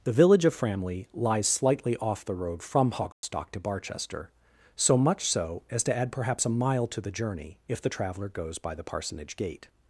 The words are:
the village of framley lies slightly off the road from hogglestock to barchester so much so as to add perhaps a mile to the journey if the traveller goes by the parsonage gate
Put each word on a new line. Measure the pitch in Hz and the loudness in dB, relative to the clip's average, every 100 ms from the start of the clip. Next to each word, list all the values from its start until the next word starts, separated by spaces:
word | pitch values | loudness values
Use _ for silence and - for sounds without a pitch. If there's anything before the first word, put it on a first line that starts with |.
the | - | 2
village | 113 175 196 | 6 8 8
of | 160 | 6
framley | - 117 98 92 90 98 | 2 -2 -2 -4 -6 -8
lies | - 117 110 107 | -2 0 2 2
slightly | - 131 143 120 117 | 2 4 2 0 -2
off | 110 101 | -2 -4
the | - | -4
road | 92 87 85 | -4 -4 -6
from | - 139 127 | 0 2 2
hogglestock | - 101 - - 78 78 | 0 -6 -8 -8 -6 -6
to | - | -6
barchester | 104 98 - - - - - _ _ _ _ | -4 -4 -6 -10 -8 -10 -12 _ _ _ _
so | - - 127 | -2 4 6
much | 139 202 | 6 2
so | - 107 82 85 _ | 0 0 -2 -6 _
as | 117 | -2
to | - | 0
add | 120 127 | 0 -2
perhaps | 135 120 120 | -2 -4 0
a | 120 117 | 0 2
mile | 127 131 117 | 2 2 0
to | - | -4
the | 101 | -6
journey | 98 113 87 76 - - | -4 -4 -4 -10 -16 -8
if | 120 | -4
the | 117 | -4
traveller | - 95 90 101 | -2 -4 -4 -8
goes | 95 80 80 | -6 -8 -6
by | 82 | -8
the | 80 | -8
parsonage | 80 82 - 78 73 - | -8 -6 -6 -10 -12 -6
gate | 95 - - _ | -6 -6 -18 _